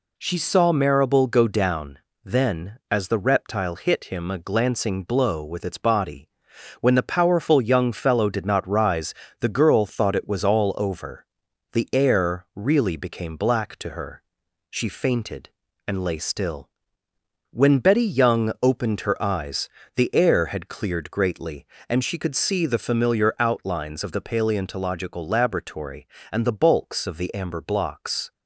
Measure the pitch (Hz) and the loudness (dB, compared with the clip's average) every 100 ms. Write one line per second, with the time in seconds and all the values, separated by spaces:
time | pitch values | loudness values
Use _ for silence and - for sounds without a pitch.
0 | _ _ - 180 - 185 175 156 139 139 | _ _ -6 -6 0 2 4 2 2 2
1 | 135 135 127 120 117 104 95 82 71 69 | 4 2 4 4 2 2 0 -2 -8 -16
2 | _ _ 98 120 131 82 90 110 _ 104 | _ _ -2 0 0 -2 -8 -14 _ -4
3 | 92 110 101 135 - 110 92 85 - 165 | 0 -2 2 0 0 -4 -4 -4 -2 -2
4 | - 90 87 95 82 107 123 123 113 95 | -4 -6 -6 -6 -2 0 0 -2 -4 -4
5 | 90 127 123 80 76 85 92 - 113 107 | -2 0 0 -2 -6 -8 -8 -2 0 0
6 | 90 71 - _ _ - - - 123 127 | -2 -10 -18 _ _ -20 -20 0 4 4
7 | - - 175 175 - 147 110 127 123 110 | 2 0 2 2 4 4 6 2 2 0
8 | 135 120 107 98 90 98 90 104 107 85 | 2 2 2 0 0 0 2 2 2 0
9 | 78 - - _ 120 98 156 120 104 - | -4 -14 -20 _ -4 2 4 4 2 0
10 | 101 95 - 98 98 110 101 - 101 90 | 2 0 -2 0 2 2 2 0 -4 -4
11 | 69 65 _ _ _ _ _ 120 - 131 | -10 -14 _ _ _ _ _ -2 0 2
12 | 139 104 87 90 _ - 110 151 107 80 | 2 2 0 -4 _ -6 0 2 2 -2
13 | 90 - 85 78 110 120 107 - - 85 | -8 -8 -8 -2 0 0 -4 -10 -10 -8
14 | 69 - _ _ _ _ _ - 107 - | -10 -12 _ _ _ _ _ -6 -6 -2
15 | 131 123 107 69 - _ _ _ - 98 | -2 -2 -4 -12 -14 _ _ _ -6 -2
16 | 90 80 - - 92 76 - _ _ _ | -2 -4 -6 -4 -4 -4 -12 _ _ _
17 | _ _ _ _ _ - 139 139 180 208 | _ _ _ _ _ 2 4 6 4 4
18 | 226 127 127 117 110 - 131 127 117 104 | 2 4 4 4 0 2 0 2 -2 -2
19 | - - 101 90 73 - - - - - | -2 -2 -2 -2 -4 -8 -10 -14 -8 -2
20 | 127 143 180 101 80 95 - - 101 87 | 2 4 4 4 0 -4 -8 -6 -4 -4
21 | 78 - 95 82 80 73 _ - - 123 | -4 0 0 0 -8 -10 _ -20 -2 -2
22 | - 147 160 139 - 190 156 117 - 117 | -2 -4 -4 -4 -2 -2 0 -2 0 0
23 | 120 117 107 - 117 117 95 85 76 76 | 2 4 2 2 -2 -2 -4 -4 -6 -8
24 | 95 95 - 113 110 104 92 98 92 90 | -6 -6 -4 -2 0 0 -2 -4 -4 -4
25 | 90 87 80 110 123 92 - 80 73 69 | -6 -8 -2 0 0 -2 -6 -10 -10 -10
26 | _ - - 113 117 107 165 135 - - | _ -20 -8 -2 -2 2 4 2 0 -8
27 | - 80 90 101 92 82 78 101 82 73 | -8 -6 -6 -4 -6 -8 -2 -2 -2 -6
28 | - - - _ | -8 -8 -8 _